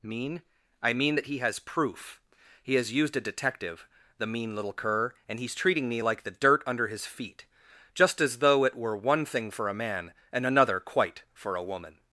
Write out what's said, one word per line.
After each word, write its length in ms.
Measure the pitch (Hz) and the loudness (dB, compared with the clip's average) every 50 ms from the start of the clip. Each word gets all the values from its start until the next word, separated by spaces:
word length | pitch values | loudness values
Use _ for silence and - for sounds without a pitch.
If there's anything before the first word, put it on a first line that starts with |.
| - | -8
"Mean? 380 | 110 110 117 127 143 165 170 _ _ _ _ _ _ _ _ | -8 -6 -6 -6 -6 -6 -10 _ _ _ _ _ _ _ _
I 120 | - 117 120 | -2 0 2
mean 220 | 123 139 147 151 | 2 2 2 2
that 100 | 147 - | 0 -2
he 120 | 139 143 127 | -2 -4 -2
has 200 | 127 113 101 - | -2 -2 -2 -4
proof! 640 | _ - - 165 151 117 87 - - - - _ _ _ _ _ _ - - _ _ | _ -4 0 0 0 0 -2 -8 -16 -18 -18 _ _ _ _ _ _ -20 -20 _ _
He 120 | - 135 | 0 0
has 180 | 127 120 117 120 | 0 0 0 0
used 240 | 139 151 151 - | 0 0 0 -2
a 40 | 135 | -4
detective, 640 | 104 104 - - - 131 - - 104 87 85 - - _ _ _ _ _ _ | -6 -6 -8 -2 -4 -4 -4 -4 -10 -10 -10 -10 -16 _ _ _ _ _ _
the 100 | _ 113 | _ -6
mean 280 | 110 113 117 117 110 107 | -4 -4 -4 -6 -4 -6
little 180 | 104 104 101 98 | -4 -6 -6 -6
cur, 400 | - - 110 107 107 113 123 - _ _ | -4 -2 0 0 0 -2 -2 -6 _ _
and 120 | - 107 117 | -10 -8 -8
he's 160 | 123 117 - | -6 -8 -6
treating 340 | - - 185 185 156 131 120 | 0 0 2 2 2 -2 -2
me 140 | 117 117 | -2 0
like 220 | 110 113 110 - - | 0 0 -2 -2 -6
the 80 | 107 | -12
dirt 300 | 87 _ - 139 143 143 - | -4 _ 4 4 4 4 2
under 220 | 131 123 120 117 | -4 -2 -2 -2
his 180 | 104 110 101 - | -4 -4 -8 -10
feet! 400 | - - - 120 95 - - - _ _ _ _ - - - - _ _ | -12 -10 -10 -10 -10 -10 -18 -20 _ _ _ _ -20 -20 -20 -20 _ _
Just 280 | - 185 185 - - | 4 4 4 6 2
as 180 | 156 135 120 120 | 0 0 2 4
though 240 | 147 143 143 139 135 | 6 6 8 8 4
it 120 | 131 - | 2 2
were 200 | 123 117 113 110 | 0 -4 -2 -2
one 300 | 101 104 131 147 156 151 | 0 2 2 2 2 2
thing 240 | - - 123 113 107 | -2 -4 -4 -4 -4
for 180 | - - 107 | -6 -4 -4
a 60 | 101 98 | -2 -2
man, 400 | 104 117 110 101 90 85 87 - _ _ _ | -4 -4 -4 -4 -4 -6 -8 -16 _ _ _
and 140 | - 123 127 | -6 -2 0
another 340 | 127 135 139 131 110 95 92 | 4 6 6 6 6 4 -2
quite 440 | - - - 139 107 85 - - - _ _ | -4 0 2 2 2 2 0 -16 -20 _ _
for 220 | - - 104 92 | -10 -6 -4 -4
a 80 | 90 90 | -4 -4
woman! 340 | 92 95 90 82 78 78 _ _ _ _ | -4 -8 -8 -8 -14 -18 _ _ _ _